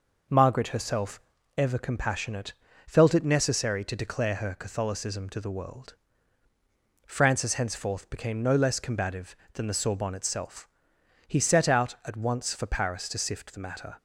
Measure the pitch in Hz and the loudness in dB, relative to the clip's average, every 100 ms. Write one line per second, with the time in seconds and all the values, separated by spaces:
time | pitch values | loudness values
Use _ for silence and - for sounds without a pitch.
0 | _ _ _ 135 131 120 113 113 - 117 | _ _ _ 6 6 4 -2 -4 -2 -4
1 | 101 - _ _ _ - 135 123 - 117 | -4 -8 _ _ _ -2 0 0 -4 -2
2 | 113 98 - 101 - - _ - - - | -2 -4 -6 -8 -10 -16 _ -20 2 8
3 | 160 170 151 147 - 127 117 101 104 110 | 8 6 4 2 2 0 0 -2 -4 -6
4 | 110 - 110 98 104 87 101 - 110 101 | -6 -2 0 0 -4 -6 -8 -4 -2 -2
5 | 107 101 98 113 101 95 87 127 131 _ | -6 -6 -6 -6 -6 -6 -8 -12 -18 _
6 | _ _ _ _ _ _ _ _ _ _ | _ _ _ _ _ _ _ _ _ _
7 | _ - 139 131 117 - 117 - 104 98 | _ 4 4 4 0 -2 -2 -2 -4 -4
8 | - - 117 110 120 139 135 - - 110 | -8 -8 -6 -2 2 4 4 0 -4 -2
9 | 92 92 87 - _ - 110 98 113 101 | -2 -4 -12 -18 _ -6 -4 -2 0 -2
10 | 98 92 - 110 87 - - _ _ _ | -4 -4 -4 -4 -8 -14 -20 _ _ _
11 | _ _ _ 143 - 170 156 123 123 - | _ _ _ 0 4 4 6 4 2 -6
12 | - 110 113 123 - - 110 - 95 90 | -12 -4 -2 0 -4 -6 -4 0 -2 -4
13 | - - - 104 - 101 95 90 101 - | -8 -6 -4 -6 -10 -12 -10 -10 -14 -14